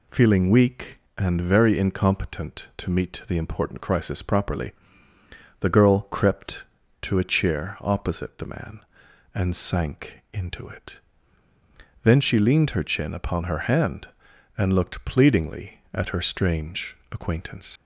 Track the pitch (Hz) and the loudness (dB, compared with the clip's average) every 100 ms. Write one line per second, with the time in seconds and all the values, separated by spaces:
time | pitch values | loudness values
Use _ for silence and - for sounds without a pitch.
0 | _ - 117 98 92 117 123 - - - | _ 4 4 6 6 4 4 -2 -18 -18
1 | _ - 95 87 87 101 113 85 95 - | _ -4 -2 0 2 4 4 2 -2 2
2 | 98 98 - - 76 - - - - 90 | 0 0 -4 -8 -10 -10 -16 -10 -2 -2
3 | 90 - - 87 80 - 78 - - 87 | -2 -8 -4 -4 -2 -4 -6 -6 -2 -2
4 | - 71 - 101 - 76 62 _ _ _ | -2 -8 -2 -2 -2 -6 -6 _ _ _
5 | _ _ _ - - _ 92 107 104 98 | _ _ _ -20 -20 _ 2 6 6 6
6 | - - 101 - - - - _ _ _ | 0 0 0 0 -10 -16 -18 _ _ _
7 | - 95 92 - 92 76 87 - - 101 | -2 -2 0 0 0 -2 -6 -8 -2 -2
8 | - 82 - - - - - 107 _ _ | -2 -6 -10 -10 -12 -10 -14 -18 _ _
9 | _ _ _ 101 90 87 - 90 78 - | _ _ _ -2 0 0 0 0 -2 -6
10 | - - _ 104 90 - - - - - | -16 -18 _ -8 -8 -10 -14 -16 -20 -20
11 | _ _ _ _ _ _ _ - - _ | _ _ _ _ _ _ _ -20 -20 _
12 | 113 135 - 113 107 151 151 - - - | 4 6 4 2 4 4 2 0 -4 -4
13 | 78 82 - 85 85 76 - 139 117 64 | -6 -8 -4 -4 -2 -4 0 0 0 -6
14 | - _ _ _ _ - 95 95 87 - | -16 _ _ _ _ -2 2 2 0 -6
15 | - 127 143 107 76 - - - _ - | -2 4 4 4 -2 -10 -14 -20 _ -6
16 | 92 90 - - 95 82 78 92 - - | -4 -4 -4 -2 0 0 -4 -10 -12 -16
17 | _ - - 82 - - - - | _ -10 -6 -6 -8 -12 -12 -12